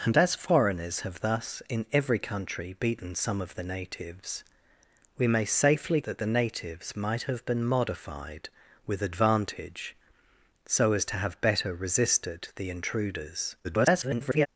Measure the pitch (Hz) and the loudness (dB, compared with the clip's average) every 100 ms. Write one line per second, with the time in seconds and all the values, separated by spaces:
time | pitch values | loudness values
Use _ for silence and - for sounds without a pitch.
0 | 120 123 180 - - 165 107 90 85 - | 4 4 4 0 4 6 6 0 -4 -6
1 | 98 90 110 113 - - - 113 110 143 | -6 -4 -2 -2 -4 -14 -6 -6 0 0
2 | 135 113 - 101 90 - 90 92 117 120 | 2 0 0 -6 -6 -8 -10 -2 -2 -2
3 | 90 90 - 101 90 - 90 92 92 - | -6 -4 -2 -2 -4 -6 -6 -6 -8 -10
4 | 85 90 - - - _ _ _ _ _ | -10 -12 -10 -10 -12 _ _ _ _ _
5 | _ - 123 113 107 - 143 151 - 160 | _ 0 2 2 2 4 4 4 2 0
6 | 110 95 107 117 117 - 85 82 - 107 | 0 -4 0 2 0 -4 -10 -10 -10 -4
7 | 104 117 - 123 - 117 120 127 120 90 | -2 -2 -2 -4 -2 0 2 2 0 -4
8 | - 73 73 76 - _ - - - 98 | -8 -10 -10 -12 -16 _ -20 -14 -6 -2
9 | 98 - 110 110 101 - 82 - - - | -2 4 4 6 0 -6 -12 -12 -14 -16
10 | _ _ _ _ _ _ - - 110 104 | _ _ _ _ _ _ -2 4 4 4
11 | - 95 98 - 113 101 101 87 92 - | 0 -2 -2 2 2 2 -2 -4 0 2
12 | 117 - 90 85 - - 95 87 - 117 | 4 2 0 -10 -14 -8 -6 -6 -4 -2
13 | 104 87 76 - - - 90 87 - 180 | -2 -4 -8 -8 -8 -8 -2 4 4 4
14 | 127 120 - 147 147 | 0 -4 0 2 2